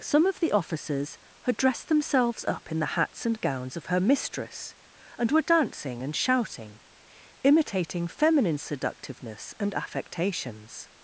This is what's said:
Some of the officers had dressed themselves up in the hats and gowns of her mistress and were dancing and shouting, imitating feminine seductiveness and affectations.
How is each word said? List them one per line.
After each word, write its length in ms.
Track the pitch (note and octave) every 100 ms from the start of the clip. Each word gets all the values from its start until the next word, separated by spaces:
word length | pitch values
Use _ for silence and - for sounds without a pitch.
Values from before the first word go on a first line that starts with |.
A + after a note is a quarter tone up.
Some 220 | - D4
of 140 | F#4 -
the 120 | E4
officers 680 | G3+ - D#3 - C#3 C#3+ - - -
had 140 | - A#3
dressed 300 | C4+ B3 -
themselves 560 | D4+ - C#4 A#3+ -
up 280 | - E3+ -
in 80 | D#3+
the 180 | - -
hats 300 | D#3 - A#3
and 120 | A3
gowns 380 | D3+ C3+ B2+ E3
of 80 |
her 160 | - F3+
mistress 720 | F#3+ C#4+ - - A2+ - - - - - -
and 160 | - A3+
were 120 | D#4
dancing 600 | D#4 E4+ B3 - C#3 A#2+
and 140 | C3+ D#3
shouting, 640 | - B3+ G#3+ - G#2+ G#2 - - - - - -
imitating 640 | C#4 D#4 - F#3+ E3+ F3 E3+
feminine 500 | - D#4 D#4+ G3 D3
seductiveness 960 | - C#3 C3 - - B2 A#2+ G#2 - -
and 140 | G2+
affectations. 1160 | - - C#3+ - - F#3 F3+ B2 A2 A2 - - -